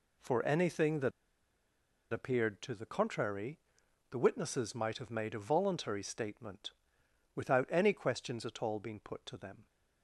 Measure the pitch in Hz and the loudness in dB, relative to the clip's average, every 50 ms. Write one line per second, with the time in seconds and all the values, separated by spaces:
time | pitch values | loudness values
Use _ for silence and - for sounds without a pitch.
0 | _ _ _ _ - - 131 113 - - 143 165 180 165 - - 160 151 156 151 | _ _ _ _ -2 2 2 2 4 4 4 4 2 2 2 2 2 2 2 2
1 | 131 117 - _ _ _ _ _ _ _ _ _ _ _ _ _ _ _ _ _ | 0 0 -2 _ _ _ _ _ _ _ _ _ _ _ _ _ _ _ _ _
2 | _ _ 117 110 - - 127 120 113 110 101 - - - 120 95 113 _ - - | _ _ -6 -4 0 2 4 4 4 2 0 -2 -8 -8 -8 -8 -8 _ 2 2
3 | 214 220 - - 131 104 101 98 104 127 160 _ _ _ _ _ _ _ _ _ | 2 2 2 0 0 0 0 -2 -4 -6 -8 _ _ _ _ _ _ _ _ _
4 | _ _ - 120 147 214 - 247 170 - - 143 117 98 - 120 110 110 110 - | _ _ -2 4 4 4 4 4 -4 -2 -2 -2 -2 -2 -2 -2 -2 -2 -2 -6
5 | 127 - 117 113 107 110 117 110 101 104 151 170 196 202 180 - - 127 104 101 | -10 -6 -4 -4 -4 -4 -6 -8 0 2 2 2 4 2 -2 -2 -2 -4 -4 -4
6 | 98 - - - 117 104 104 _ 117 107 95 - - - _ _ _ _ _ _ | -4 -8 -6 -6 -6 -6 -6 _ -14 -14 -14 -12 -14 -16 _ _ _ _ _ _
7 | _ _ _ _ _ _ _ 135 127 - 139 127 139 - 165 170 196 214 190 - | _ _ _ _ _ _ _ -8 0 4 4 4 4 4 2 4 4 4 2 4
8 | - 139 120 - - - 123 117 - 117 - - 127 110 107 107 104 117 107 101 | 0 0 0 0 -4 -6 -6 -6 -6 -8 -6 -4 -2 -2 -2 -4 -6 -8 -10 -10
9 | _ - 113 - _ - - 98 - 98 98 - - _ _ _ _ _ _ _ | _ -12 -12 -12 _ -14 -12 -12 -12 -12 -14 -16 -20 _ _ _ _ _ _ _